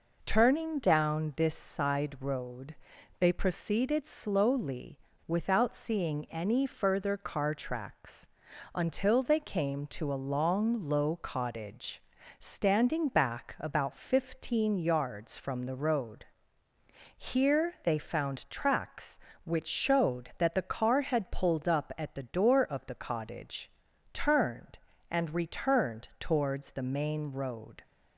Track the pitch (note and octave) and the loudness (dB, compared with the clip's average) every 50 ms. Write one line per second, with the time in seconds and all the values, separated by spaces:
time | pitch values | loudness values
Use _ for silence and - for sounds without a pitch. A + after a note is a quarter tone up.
0 | _ _ _ _ - - - A3 A3+ B3+ C#4 D#4+ D#4+ D#4+ D#4+ C#4+ - F#3+ D#3+ D#3 | _ _ _ _ 0 4 6 8 8 8 6 4 0 -2 -4 0 4 4 4 4
1 | D#3 D3+ D3+ D#3 D#3 D3+ C3+ - D#3+ D#3+ - - - - - - D3 C#3+ C#3+ C#3+ | 4 2 0 0 0 -2 0 2 0 0 0 -2 -10 -8 -4 -2 0 0 0 0
2 | D3 D3 C#3 B2+ C3+ C#3 C3+ B2+ B2+ B2 B2 B2+ C3+ C#3+ D#3 - - - - - | -2 -4 -4 -6 -4 -2 -2 -2 -4 -8 -10 -12 -12 -14 -14 -16 -20 -20 -20 -20
3 | - _ - _ F3+ F3 F3 - - F#3+ F3 - - - G#3 A3+ B3+ B3+ D4 D4+ | -20 _ -2 _ 2 2 4 4 2 2 2 0 -2 0 0 0 2 2 0 -2
4 | - - - - - G#3+ G3 G3 G3+ A#3 C#4 C4 F#3+ C3+ C3 B2 B2 A#2 C#3 _ | -2 -4 -12 -8 -4 0 2 4 4 4 2 2 -2 -4 -4 -6 -8 -14 -16 _
5 | - _ _ _ _ - E3 E3+ - - F#3+ G3+ B3 A#3+ - - - - A3+ G#3 | -20 _ _ _ _ -2 -2 0 2 2 2 2 2 0 -2 -8 -4 -2 0 0
6 | F3+ D#3+ D3 D3 D3+ - - E3 E3+ G3 A#3 C4 C#4 C4 - - - G3 F#3+ G3 | 2 0 0 -2 -4 -6 -6 -4 0 0 2 2 0 -2 -2 0 0 2 2 2
7 | F#3 G3+ G3+ G3 _ - - D#3 C#3+ D3+ D#3 - - - B2 A2+ G2+ - - _ | 0 -2 -2 -2 _ -6 -4 -2 0 0 -2 -4 -4 -6 -4 -4 -6 -10 -14 _
8 | - - - - - _ _ _ _ - - - - - - F3+ E3 E3+ - - | -16 -14 -14 -14 -16 _ _ _ _ -20 -20 -18 -18 -8 -4 -2 -2 -2 -2 0
9 | - G3+ A3+ C4 B3+ B3+ D4+ - - - - F#3+ D3 C#3 C#3 C#3 D3 - - - | 2 4 4 4 4 2 0 0 0 -4 -2 -2 0 0 -2 -4 -6 -6 -4 -4
10 | D#3+ C#3+ C#3 C3+ C3+ C#3 C#3 C#3+ D#3 E3+ F#3 G3+ G#3+ A3+ A#3 A3+ F3+ C#3+ D3 D3 | -2 -2 -2 -2 -2 -2 0 0 2 2 2 2 2 0 0 -2 0 0 0 2
11 | D3 D3+ E3+ - - - - C3 B2 A#2+ A2+ A2+ G#2+ G2+ G2+ A#2+ - - - - | 2 0 -2 -4 -8 -6 -4 -4 -4 -2 -4 -6 -8 -10 -10 -10 -10 -10 -10 -12
12 | _ _ _ _ - - - _ - - - - - G3 G3 A3 A#3+ A#3+ D4+ E4 | _ _ _ _ -20 -20 -18 _ -10 -10 -6 2 2 4 4 4 4 2 2 0
13 | E4 C4+ - E3 C3+ A#2+ A#2 A#2+ - - - - - D3+ - D3+ C#3 C3+ - - | 0 2 2 2 2 2 -2 -8 -10 -14 -12 -8 -8 -2 -2 -2 -2 -2 -6 -10
14 | - - B3+ C4+ - - - - - - A#3+ A3+ G#3+ G#3+ G#3 F#3 E3 E3 E3 D#3 | -2 2 2 2 2 0 -12 -12 -6 -2 0 0 2 0 0 0 2 2 2 2
15 | C#3 B2+ A2 G#2 A2+ - - - - C#3+ B2+ B2 B2 B2+ C3 B2+ C#3+ D#3 D#3 C#3+ | 0 -2 -6 -10 -10 -12 -14 -8 -6 -4 -4 -4 -4 -4 -4 -2 0 0 0 0
16 | B2 A2 G#2+ - - - _ _ _ _ _ _ _ _ _ _ _ _ _ - | -2 -4 -12 -16 -20 -20 _ _ _ _ _ _ _ _ _ _ _ _ _ -20
17 | - - _ _ - - - B3+ C4+ C#4 D4 D4+ E4 F4 E4+ - - - D#3 D3+ | -20 -20 _ _ -12 -2 2 2 4 4 4 4 2 0 -4 -4 -2 0 0 0
18 | - - - D#3 C#3+ C#3 C#3 B2+ - - - - - C#4 B3+ B2+ F2+ - - - | -2 -4 -2 -2 -2 -2 -4 -6 -8 -12 -12 -2 0 0 0 0 -2 -6 -12 -14
19 | - - - - - - - - - D#3+ E3 D#3+ D3+ - - - - - C#4 C#4 | -12 -12 -12 -14 -18 -20 -20 -16 -6 -4 -4 -2 -2 -2 -2 0 2 4 4 4
20 | A3 C#3 B2 B2+ A#2+ - - - F3 E3 - F#3+ - - - - A3 A3 B3 C#4+ | 4 2 0 -4 -10 -14 -4 -2 -2 0 0 0 -2 -2 -2 0 2 4 4 2
21 | C4+ - C4 A#3 F#3+ - - - - F3+ E3 D#3 - F3 E3+ D3+ - - - - | 2 0 -2 -2 0 0 0 2 4 4 2 2 2 2 2 2 0 -4 -8 -8
22 | D#3+ - _ C#3 B2+ - - F3+ G3 A#3 C4 C4+ B3+ - C#3+ C3 - - B2 - | -8 -6 _ -10 -10 -4 0 2 4 6 6 4 4 2 -2 -6 -6 -8 -12 -10
23 | - - B2 A2+ A2 A2 G#2+ G#2+ G#2 - - - - - _ _ _ _ _ _ | -4 -4 -4 -4 -4 -8 -10 -12 -10 -10 -12 -12 -12 -14 _ _ _ _ _ _
24 | _ - - - - D4 D4+ C#4+ F#3+ B2 A#2 - - - - - _ _ _ _ | _ -12 -6 -2 2 4 4 4 2 0 -2 -8 -16 -20 -20 -20 _ _ _ _
25 | _ _ - E3+ E3+ D3+ D3+ F3 E3+ - - - - C4+ C4+ B3+ E3 A#2+ A2 A2+ | _ _ -2 -2 -2 0 -2 -2 -2 -2 -6 -4 0 2 4 4 2 0 -4 -8
26 | - - - _ - - E3 D3+ C#3+ C#3 C3+ C#3 C#3 - _ C3+ B2+ B2+ C3+ C#3+ | -14 -18 -14 _ -2 0 2 2 2 0 -2 -4 -6 -8 _ -6 -4 -2 -2 -2
27 | D3 D3+ D3+ D3+ D3+ D3 C3 C3+ C3+ C3 A#2+ A2 G#2+ - - - - _ _ _ | -2 -2 -2 -4 -4 -6 -4 -4 -4 -4 -6 -8 -12 -16 -18 -20 -20 _ _ _
28 | _ _ _ | _ _ _